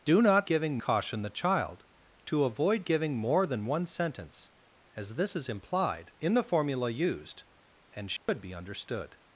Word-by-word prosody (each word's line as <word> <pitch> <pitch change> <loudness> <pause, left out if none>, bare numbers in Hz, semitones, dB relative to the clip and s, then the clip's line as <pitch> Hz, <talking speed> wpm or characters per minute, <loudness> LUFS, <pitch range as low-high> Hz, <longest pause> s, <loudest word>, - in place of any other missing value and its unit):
Do 160 +6 +6
not 200 -3 +6
giving 160 -5 +1
caution 110 -1 0
the 105 - -5
child - - 0 0.4
to 150 -2 +2
avoid 180 - +1
giving 160 -5 +1
more 130 - +3
than 115 -8 -3
one 150 +8 0
sentence, 160 - -5 0.4
as 105 +1 -9
this 200 +5 0
is 140 -7 -3
implied 170 - -2
in 170 +8 +2
the 245 -3 +4
formula 140 -7 +1
used 115 - -3 0.5
and 100 -1 -9
should - - -2
be 95 -1 -11
understood. 90 +4 -8
150 Hz, 160 wpm, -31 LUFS, 110-175 Hz, 0.5 s, Do